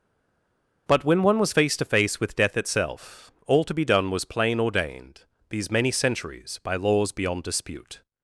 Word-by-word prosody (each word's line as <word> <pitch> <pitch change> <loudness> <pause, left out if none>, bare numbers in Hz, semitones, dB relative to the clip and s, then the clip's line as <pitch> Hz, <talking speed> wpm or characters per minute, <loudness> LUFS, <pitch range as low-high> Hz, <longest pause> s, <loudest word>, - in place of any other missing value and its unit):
But 145 -1 +4
when 165 +5 +3
one 205 +3 +4
was 205 -6 +1
face 150 -2 +3
to - - -3
face 105 -2 +1
with - - -4
death - - +2
itself - - -4
all 150 +4 +4
to 180 - -7
be 160 -1 -1
done 95 -7 +3
was 95 -1 -3
plain 115 0 -1
ordained 75 - -3 0.3
these 105 -1 -6
many 120 +3 +2
centuries 125 -2 -3
by 90 - -3
laws 105 +1 +1
beyond 90 -4 -5
dispute. - - -6
110 Hz, 175 wpm, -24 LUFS, 95-145 Hz, 0.3 s, But